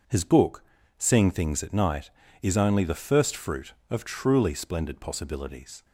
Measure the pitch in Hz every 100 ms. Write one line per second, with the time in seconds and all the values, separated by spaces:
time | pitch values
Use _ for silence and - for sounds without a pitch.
0 | _ 101 - 160 85 - _ _ _ _
1 | - 120 95 90 78 73 - 101 92 73
2 | - _ _ _ 98 95 101 101 85 82
3 | - 143 139 - - 69 - _ _ 113
4 | - - 131 135 95 71 - 85 73 67
5 | - - 71 71 67 65 65 - _